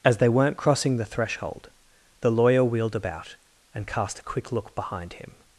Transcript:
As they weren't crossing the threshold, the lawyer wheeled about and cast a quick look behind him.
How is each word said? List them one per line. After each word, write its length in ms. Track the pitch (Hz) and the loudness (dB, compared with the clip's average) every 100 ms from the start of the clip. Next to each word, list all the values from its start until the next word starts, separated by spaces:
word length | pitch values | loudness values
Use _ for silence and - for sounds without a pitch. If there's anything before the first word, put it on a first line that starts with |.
As 140 | 139 110 | 4 4
they 120 | 123 | 4
weren't 280 | 120 139 - | 4 2 2
crossing 400 | 151 139 139 123 | 0 2 0 -2
the 80 | |
threshold, 640 | 107 - 110 - 85 - - _ _ _ _ _ | -4 -4 -4 -4 -8 -10 -18 _ _ _ _ _
the 80 | 120 | 0
lawyer 340 | 113 120 127 | 4 6 6
wheeled 320 | 127 117 113 110 | 4 2 -2 -2
about 400 | 92 80 - - _ _ _ | -6 -8 -14 -20 _ _ _
and 120 | 110 101 | -10 -6
cast 340 | - 98 - | -4 -4 -6
a 40 | |
quick 260 | - - - | -8 -8 -4
look 240 | 113 - | -6 -4
behind 400 | - - 95 87 | -8 -6 -8 -10
him. 220 | - - - _ | -14 -18 -20 _